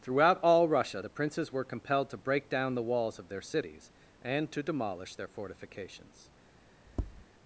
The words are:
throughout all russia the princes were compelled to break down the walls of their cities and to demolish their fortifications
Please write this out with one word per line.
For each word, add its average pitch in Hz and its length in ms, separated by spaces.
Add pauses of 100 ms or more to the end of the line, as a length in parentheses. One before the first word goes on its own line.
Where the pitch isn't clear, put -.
throughout 151 420
all 170 240
russia 120 360
the 101 80
princes 147 420
were 131 140
compelled 139 460
to 117 60
break 135 320
down 131 260
the 123 80
walls 113 360
of 90 80
their 95 140
cities 85 500 (300)
and 147 320
to 147 100
demolish 107 540
their 98 100
fortifications - 1040 (1160)